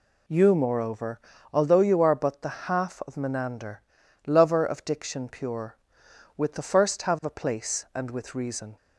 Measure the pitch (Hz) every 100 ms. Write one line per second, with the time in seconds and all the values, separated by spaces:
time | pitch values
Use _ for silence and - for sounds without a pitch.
0 | _ _ _ 160 196 180 127 120 113 110
1 | 113 113 _ - _ 151 151 175 202 180
2 | 160 143 143 - 143 - - 180 180 -
3 | - - 135 135 127 120 110 104 _ _
4 | _ _ - 156 160 165 160 - - 151
5 | - 139 123 - 127 117 110 _ _ _
6 | _ - _ - 151 - - 190 202 -
7 | - 160 151 - 143 110 - - - 131
8 | 127 123 - 131 123 113 107 104 _